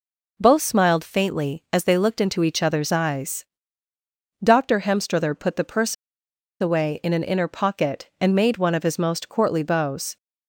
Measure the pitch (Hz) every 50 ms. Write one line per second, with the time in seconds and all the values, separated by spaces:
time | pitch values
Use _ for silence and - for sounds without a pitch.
0 | _ _ _ _ _ _ _ _ 196 233 285 311 - - - 202 185 175 165 165
1 | - - - 196 190 190 - 165 147 139 139 165 _ _ - 180 - - 180 180
2 | 190 226 - - 208 190 - 180 165 160 - - 170 156 165 151 151 - 180 165
3 | 165 156 143 135 135 - - - - _ _ _ _ _ _ _ _ _ _ _
4 | _ _ _ _ _ _ _ _ 196 226 226 254 262 - 233 202 - 202 196 208
5 | - - - 165 165 151 147 _ - 185 - - 160 - - 220 226 - - _
6 | _ _ _ _ _ _ _ _ _ _ _ _ 185 170 170 160 156 151 151 -
7 | - 170 170 165 160 - 185 185 175 165 - - 202 196 196 - 156 139 135 -
8 | - _ _ _ 185 190 190 190 214 240 233 190 180 175 170 160 160 165 - -
9 | 175 165 170 - - _ - - 220 - - 160 151 - 170 165 156 139 135 -
10 | - - - _ _ _ _ _ _